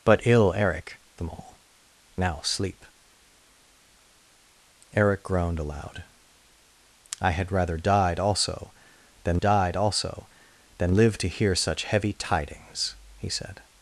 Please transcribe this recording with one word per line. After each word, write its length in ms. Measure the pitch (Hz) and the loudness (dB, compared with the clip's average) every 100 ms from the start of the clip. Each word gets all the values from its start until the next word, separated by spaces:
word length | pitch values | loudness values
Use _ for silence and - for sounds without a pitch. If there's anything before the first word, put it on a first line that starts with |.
"But 180 | - 107 | 6 4
ill, 280 | 123 120 98 | 6 6 4
Eric. 460 | 98 101 80 - - _ - | 2 0 -2 -10 -20 _ -12
Them 120 | 82 | -10
all. 300 | 85 - - _ _ _ _ _ - | -10 -18 -20 _ _ _ _ _ -4
Now 220 | 90 76 | -4 -2
sleep!" 420 | - - 95 - - _ _ _ _ _ _ _ _ _ _ _ _ _ _ _ _ _ _ _ - | -6 -4 -4 -6 -20 _ _ _ _ _ _ _ _ _ _ _ _ _ _ _ _ _ _ _ -4
Eric 300 | 110 104 98 | 2 2 2
groaned 360 | - 92 85 80 | -2 -2 0 -2
aloud. 460 | 76 73 - - - _ _ _ _ _ _ _ _ _ _ - | -6 -8 -12 -16 -18 _ _ _ _ _ _ _ _ _ _ -4
"I 100 | 92 | -2
had 200 | 87 92 | 0 -2
rather 260 | 95 87 82 | 0 0 0
died 420 | 98 101 90 85 | 2 2 2 0
also 540 | 98 95 - 82 - - - - _ - | 0 0 -4 -6 -14 -20 -20 -20 _ -8
than 160 | - | -2
died 420 | 85 101 104 90 90 | 2 4 2 2 0
also 520 | 104 - 92 - - - - - _ - | 0 -2 -6 -12 -18 -20 -20 -20 _ -2
than 160 | 87 | 2
live 240 | 95 113 101 | 4 4 2
to 100 | 90 | -6
hear 260 | - 104 | 0 0
such 300 | 90 - 80 | 0 -2 -4
heavy 300 | - 107 104 | -2 0 0
tidings," 840 | - - 85 73 - - - - - - - | -6 -4 -4 -4 -14 -16 -8 -8 -8 -20 -12
he 100 | 95 | -8
said. 360 | - 104 98 - _ | -8 -10 -16 -20 _